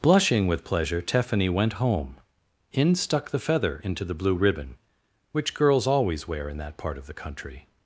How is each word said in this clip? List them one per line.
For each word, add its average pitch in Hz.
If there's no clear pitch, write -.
Blushing 135
with 85
pleasure 82
Tephany 104
went 98
home 82
in 160
stuck -
the -
feather 110
into 95
the 90
blue 95
ribbon 87
which 151
girls 139
always 120
wear 73
in 73
that 76
part 76
of 69
the 69
country. 69